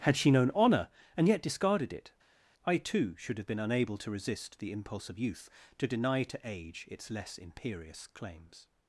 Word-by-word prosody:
Had 145 Hz, -3 st, +5 dB
she 145 Hz, -, +7 dB
known 130 Hz, -1 st, +7 dB
honour, 225 Hz, +2 st, +6 dB, 0.3 s
and 165 Hz, 0 st, +5 dB
yet 210 Hz, -6 st, +5 dB
discarded 195 Hz, +6 st, +1 dB
it, 445 Hz, +1 st, -13 dB, 0.5 s
I 175 Hz, -1 st, +4 dB
too 160 Hz, -, -1 dB
should 90 Hz, -, -6 dB
have 105 Hz, -2 st, -8 dB
been 110 Hz, -2 st, -3 dB
unable 110 Hz, -1 st, 0 dB
to 110 Hz, -, -7 dB
resist 100 Hz, -1 st, -6 dB
the -, -, -7 dB
impulse 105 Hz, 0 st, -8 dB
of -, -, -12 dB
youth 115 Hz, -7 st, -5 dB, 0.3 s
to -, -, 0 dB
deny 130 Hz, +2 st, +1 dB
to -, -, -9 dB
age 85 Hz, -7 st, -10 dB
its -, -, -11 dB
less -, -, -7 dB
imperious 85 Hz, -2 st, -10 dB
claims. 85 Hz, 0 st, -15 dB
115 Hz, 190 wpm, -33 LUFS, 100-155 Hz, 0.5 s, she